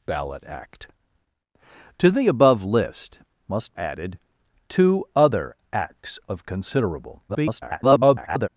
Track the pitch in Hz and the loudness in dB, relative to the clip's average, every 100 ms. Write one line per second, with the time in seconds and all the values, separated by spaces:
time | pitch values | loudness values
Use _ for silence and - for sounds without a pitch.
0 | - 78 71 69 - 71 - _ - _ | -6 -6 -6 -10 -14 -16 -16 _ -20 _
1 | _ _ _ _ _ _ _ - - - | _ _ _ _ _ _ _ -20 -20 2
2 | 180 220 240 123 135 117 95 113 - - | 2 4 0 6 6 6 2 0 0 -8
3 | - - _ _ - 101 - - 82 69 | -20 -20 _ _ -8 -8 -8 -8 -8 -6
4 | 92 90 _ _ _ _ _ - 185 190 | -10 -12 _ _ _ _ _ 2 2 2
5 | - 139 147 107 67 - _ 107 82 _ | -2 2 2 2 -6 -12 _ -6 -6 _
6 | - - - 95 - 95 - 139 104 73 | -18 -18 -10 -10 -6 -8 -4 -2 -2 -4
7 | 60 - _ - 151 - - - - 131 | -12 -20 _ -4 -4 -4 -10 -2 4 6
8 | 135 139 - - 107 | 6 2 -2 -4 -4